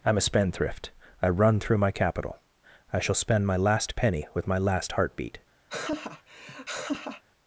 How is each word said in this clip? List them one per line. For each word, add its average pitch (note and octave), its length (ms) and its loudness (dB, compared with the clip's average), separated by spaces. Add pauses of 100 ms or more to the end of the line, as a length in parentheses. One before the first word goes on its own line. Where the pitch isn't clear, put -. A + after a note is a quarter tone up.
I'm A2 140 4
a G2 40 4
spendthrift, - 680 0 (320)
I F#2 80 4
run G#2 300 6
through G#2+ 200 0
my G2+ 120 2
capital. - 480 -2 (540)
I F#2+ 80 0
shall G2 160 0
spend G#2 320 2
my F#2+ 80 2
last G#2 400 2
penny F2+ 360 0
with - 140 -4
my F#2+ 140 0
last F#2+ 320 0
heartbeat." C#2+ 480 -2 (2000)